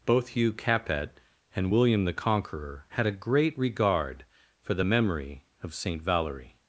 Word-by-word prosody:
Both 125 +1 +3
Hugh 115 -2 +1
Capet 110 -10 -1 0.4
and 95 0 -1
William 110 -2 +4
the 90 - -1
Conqueror 80 -9 -3
had 120 -2 -1
a - - +3
great 140 +10 +1
regard 100 - 0 0.3
for - - -3
the 95 0 0
memory 90 - 0 0.2
of - - -9
Saint 80 -2 -4
Valery. 80 -7 -2
100 Hz, 155 wpm, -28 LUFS, 80-115 Hz, 0.4 s, William